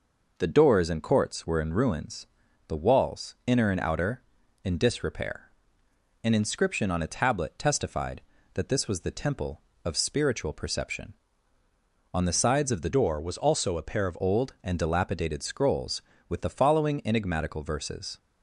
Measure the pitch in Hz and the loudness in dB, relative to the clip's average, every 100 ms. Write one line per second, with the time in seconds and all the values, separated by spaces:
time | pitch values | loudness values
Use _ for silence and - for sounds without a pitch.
0 | _ _ _ _ 87 76 156 101 82 82 | _ _ _ _ 4 8 8 6 4 -2
1 | - 135 - - - 80 80 87 131 76 | 2 2 2 -4 -2 -2 0 0 0 -2
2 | - - - _ _ _ - 76 90 131 | -8 -14 -18 _ _ _ -8 -2 4 4
3 | 78 - - - - 123 107 92 - 80 | 4 -4 -14 -8 0 2 2 2 0 0
4 | 90 127 _ _ _ _ 98 87 120 - | -2 -4 _ _ _ _ -4 0 0 0
5 | 78 - - - - _ _ _ _ _ | -6 -4 -8 -8 -16 _ _ _ _ _
6 | _ _ 113 110 104 - 190 - 104 85 | _ _ 0 2 0 0 -2 0 0 0
7 | 80 - 127 110 80 - 147 143 - - | -2 0 0 0 -4 -2 -2 0 -4 -4
8 | 67 65 - _ _ - 90 135 - 92 | -4 -8 -16 _ _ -6 -2 -2 0 -4
9 | - - 147 139 71 71 _ _ 87 - | -4 -4 -4 -2 -6 -6 _ _ -4 -2
10 | - 135 147 117 - - 90 - - - | -2 0 0 0 -6 -6 -6 -4 -6 -8
11 | - - _ _ _ _ _ _ _ _ | -12 -18 _ _ _ _ _ _ _ _
12 | _ 92 90 - 120 139 139 98 80 135 | _ 0 2 2 2 2 0 -2 0 2
13 | 98 76 82 - 143 156 104 82 - 107 | 2 0 -6 -2 0 0 0 -4 -4 -2
14 | 95 82 92 104 135 - 92 87 82 85 | -2 0 0 0 -2 -6 -4 -2 0 0
15 | 92 85 82 73 - - 139 73 64 - | 0 -2 -2 -4 -8 0 0 0 -4 -10
16 | _ _ _ 87 87 - 139 156 151 147 | _ _ _ -4 -4 2 4 4 0 -2
17 | - 113 98 80 78 78 76 73 - - | 0 0 0 -2 -2 -6 -6 -6 -6 -10
18 | - - _ _ | -12 -14 _ _